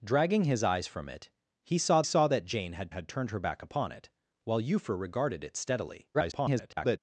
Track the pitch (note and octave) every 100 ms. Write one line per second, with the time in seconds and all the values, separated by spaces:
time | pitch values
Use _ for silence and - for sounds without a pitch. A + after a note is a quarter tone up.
0 | G#2 C3+ E3+ G#3+ D#3+ A#2+ G#2+ F2+ - F2
1 | C#2 B1+ - _ _ _ - E3+ - D#3+
2 | D3+ E3+ D3+ B2+ F2+ A2+ F2+ F2 F#2 F#2+
3 | E2 C3+ B2 G#2 E2+ D2+ - D3 G2+ G#2
4 | - _ _ _ - A2+ A#2 G3+ - F#2
5 | F#2+ A#2+ C#3+ E2+ D2 - - B2+ F#2 -
6 | _ D3 - - C#3 B2+ - - B2 G#2+